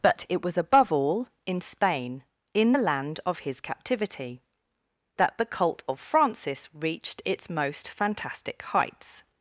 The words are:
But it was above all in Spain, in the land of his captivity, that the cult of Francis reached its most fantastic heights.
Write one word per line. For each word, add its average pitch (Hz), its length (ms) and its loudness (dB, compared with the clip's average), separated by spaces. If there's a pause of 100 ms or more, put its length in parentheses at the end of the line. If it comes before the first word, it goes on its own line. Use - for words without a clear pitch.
But - 280 2
it 175 120 0
was 175 160 -2
above 233 340 6
all 156 360 2 (180)
in 180 160 -2
Spain, 135 600 -2 (300)
in 220 200 6
the 254 140 4
land 147 420 -2
of 175 140 -2
his 135 200 -6
captivity, 143 800 -6 (760)
that - 200 2
the 233 80 0
cult - 440 -2
of 135 100 -6
Francis - 760 0
reached 160 520 -6
its - 240 -4
most 151 400 -4
fantastic - 760 -4
heights. - 600 -2 (180)